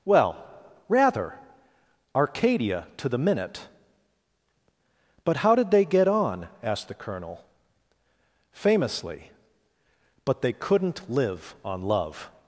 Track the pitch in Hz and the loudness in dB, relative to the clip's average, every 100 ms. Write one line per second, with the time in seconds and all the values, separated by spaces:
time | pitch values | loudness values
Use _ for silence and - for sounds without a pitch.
0 | 185 196 95 78 - - - - - 240 | 4 4 4 -2 -18 -20 -20 -20 -2 2
1 | 269 117 82 - - _ _ _ _ _ | 2 2 -8 -10 -20 _ _ _ _ _
2 | _ 135 143 - 233 247 110 87 82 - | _ 0 0 0 0 2 0 -2 -8 -8
3 | 139 117 117 107 92 - - _ _ _ | -4 0 0 -2 -4 -12 -20 _ _ _
4 | _ _ _ _ _ _ _ _ _ _ | _ _ _ _ _ _ _ _ _ _
5 | _ _ - 165 208 240 208 202 180 185 | _ _ -2 2 4 4 4 4 4 4
6 | 190 214 160 90 85 - 117 104 - 101 | 4 2 -2 -4 -10 -10 -6 -6 -8 -14
7 | - 92 85 90 _ _ _ _ _ _ | -10 -10 -10 -16 _ _ _ _ _ _
8 | _ _ _ _ _ - 202 214 131 - | _ _ _ _ _ -2 2 2 0 -6
9 | 85 76 - _ _ _ _ _ _ _ | -10 -14 -18 _ _ _ _ _ _ _
10 | _ _ - 135 127 110 - 196 185 - | _ _ -4 0 -2 -4 0 2 2 -6
11 | - 127 117 87 - - 101 92 95 107 | -4 -2 -2 -4 -12 -12 -8 -6 -2 -2
12 | 80 85 - _ | -2 -10 -18 _